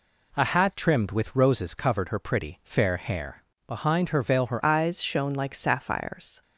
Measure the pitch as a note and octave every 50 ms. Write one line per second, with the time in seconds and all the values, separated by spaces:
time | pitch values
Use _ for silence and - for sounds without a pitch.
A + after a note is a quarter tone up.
0 | _ _ _ _ _ _ - C#3+ C3+ - - F3 F#3+ G3+ _ - - E3+ D#3 B2
1 | G#2 F#2 F#2+ A2 G#2+ - - C3 C3 C3+ C3 - F#2 E2+ - - - C3+ A2 G#2
2 | F2+ - A#2 G2+ _ - C3 G#2 D#2 D2 - _ _ - - - A2 F#2 F2+ F2
3 | - - G2+ E2 C#2+ C#2 - - _ _ _ _ _ - A#2+ G#2+ - D3+ D#3+ F3
4 | F3+ - - D3 A#2+ - C3 C3 B2+ A#2 B2+ A2+ - D3+ D#3 D#3 D#3+ E3+ F3+ -
5 | - - - - C#3 C#3+ C#3 C3+ C#3 C#3 - - - C3 B2 C#3 - - - -
6 | - G1+ G1+ - - - - - _ _ _